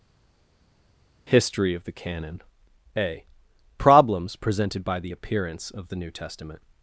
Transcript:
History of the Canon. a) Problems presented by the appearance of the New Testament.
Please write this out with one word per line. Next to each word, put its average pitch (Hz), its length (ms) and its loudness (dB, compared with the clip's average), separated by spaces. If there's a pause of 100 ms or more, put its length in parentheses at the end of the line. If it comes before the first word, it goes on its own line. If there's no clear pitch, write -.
(1300)
History 101 460 2
of 87 100 -8
the 90 80 -12
Canon. 82 480 -10 (560)
a) 90 300 -4 (520)
Problems 110 580 6
presented 101 480 -2
by 92 160 -4
the 87 120 -10
appearance 87 600 -6
of 90 180 -14
the 95 80 -8
New 87 140 -6
Testament. 80 500 -14 (240)